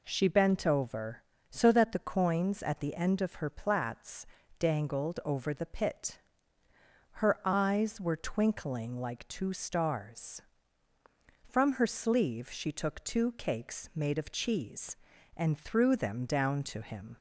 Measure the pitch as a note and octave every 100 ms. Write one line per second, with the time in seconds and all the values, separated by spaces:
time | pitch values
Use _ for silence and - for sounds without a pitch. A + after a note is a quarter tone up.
0 | - - F#3+ G3+ G3 F#3+ E3 C#3+ B2 A2+
1 | A2 A2+ _ _ _ - A#3 A#3 A3+ -
2 | - F#3+ F3 E3 F#3 G3+ - D3 D3 F3+
3 | F3 F#3+ F#3 - D3 - - G3+ A#2 -
4 | - - - - _ - E3 D3+ D3 C#3
5 | D3+ E3+ - C#3 C3+ D3 E3 - G3+ -
6 | - - _ _ _ _ _ _ - _
7 | _ - G#3+ - F#3+ G3 G3 G3+ A3 -
8 | E3+ D#3+ - - A3 G#3+ D3 B2 A2+ B2
9 | B2 A#2+ - - F#3+ F#3 - F3 D#3+ B2
10 | G2+ A2+ - - _ _ _ _ _ _
11 | _ _ _ _ - B3+ C#4+ B3+ A#3 -
12 | A3+ B3 E3 A2+ B2+ - D#3 - D#3 -
13 | - A#3 A#3 A#3 - A#2 - - - D#3
14 | D3 D3 D3+ - - G#3+ F2+ - - -
15 | - - - - D#3+ D3 - A3 B3+ C4
16 | G#2 A2+ B2 C#3+ C3+ C#3+ C#3+ G#2 - G#2
17 | A2 A#2+